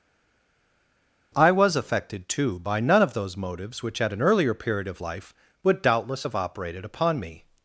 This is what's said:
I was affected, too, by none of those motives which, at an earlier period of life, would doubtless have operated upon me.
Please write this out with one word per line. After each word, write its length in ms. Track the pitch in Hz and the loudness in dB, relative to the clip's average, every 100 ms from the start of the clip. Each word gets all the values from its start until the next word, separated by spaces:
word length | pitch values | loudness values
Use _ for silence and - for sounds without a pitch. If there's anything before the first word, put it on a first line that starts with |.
| _ _ _ _ _ _ _ _ _ _ _ _ _ | _ _ _ _ _ _ _ _ _ _ _ _ _
I 160 | - 160 | 4 6
was 240 | 185 196 | 6 4
affected, 540 | 143 - 110 - 101 - | 2 0 -2 -2 -12 -6
too, 300 | - 139 90 | -2 -2 -2
by 200 | 90 107 | -4 0
none 220 | 123 202 | 4 4
of 140 | 175 | 4
those 200 | 110 98 | 0 -6
motives 460 | 95 92 90 101 - | -6 -8 -8 -10 -8
which, 200 | 117 - | -10 -2
at 120 | 110 | -2
an 80 | 101 | 0
earlier 320 | 147 220 135 | 2 2 2
period 340 | 107 - 101 95 | 0 -2 -4 -4
of 140 | 87 | -8
life, 340 | 85 87 - _ _ _ | -8 -8 -14 _ _ _
would 200 | 190 190 | 0 2
doubtless 420 | 127 117 113 131 | 2 2 0 -8
have 140 | - 101 | -4 -4
operated 480 | 90 - 87 87 | -4 -6 -8 -8
upon 340 | 92 - 165 151 | -12 -2 0 0
me. 280 | 85 80 _ _ | -6 -14 _ _